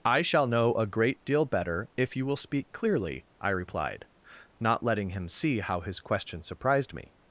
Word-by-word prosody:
"I - - +5
shall 155 -5 +5
know 115 0 +4
a 110 - +2
great 115 +6 +1
deal 150 +3 +3
better 85 - -2
if 130 +1 0
you 130 0 -1
will 140 +1 0
speak 140 -1 -4
clearly," 200 - -1
I 100 - 0
replied, 95 -1 -3 0.5
not 115 0 +3
letting 105 -5 0
him 90 -3 -7
see 140 - +1
how 90 -3 -2
his 95 +1 -6
question - - -3
surprised 135 +1 0
me. - - -14
115 Hz, 190 wpm, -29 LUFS, 95-140 Hz, 0.5 s, I